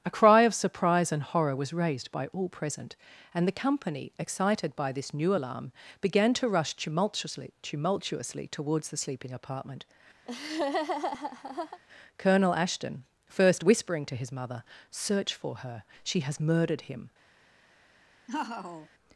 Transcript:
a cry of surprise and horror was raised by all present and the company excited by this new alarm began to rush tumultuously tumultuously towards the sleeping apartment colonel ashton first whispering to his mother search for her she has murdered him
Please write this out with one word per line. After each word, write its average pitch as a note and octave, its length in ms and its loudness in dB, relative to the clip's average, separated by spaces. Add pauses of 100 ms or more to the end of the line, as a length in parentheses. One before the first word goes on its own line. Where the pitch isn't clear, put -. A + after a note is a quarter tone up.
a E3+ 80 -2
cry A3 340 10
of A3+ 120 4
surprise F3 560 2
and D3+ 100 0
horror C#3+ 360 0
was C#3 160 -4
raised E3 400 -2
by C3+ 140 -4
all F#3 220 -4
present - 460 -8 (400)
and F3 140 4
the F#3+ 100 -4
company A#3+ 580 -2
excited F#3+ 600 -2
by C3+ 160 -2
this C3 200 -6
new D#3+ 220 0
alarm C3 380 -4 (300)
began G#3 340 4
to B3+ 120 0
rush F3 280 0
tumultuously D#3+ 760 -4 (120)
tumultuously D#3 840 -4
towards D3+ 440 -4
the D3+ 80 -8
sleeping B2+ 360 -8
apartment C3+ 520 -10 (2250)
colonel F#3+ 380 4
ashton D3+ 480 -2 (240)
first F#3 380 4
whispering E3 420 4
to C#3 100 -6
his B2 160 -6
mother B2+ 320 -8 (280)
search - 420 -2
for C3+ 320 -8
her A#2 180 -10 (200)
she - 160 0
has C#3+ 200 -2
murdered E3 440 2
him B2+ 260 -12 (2000)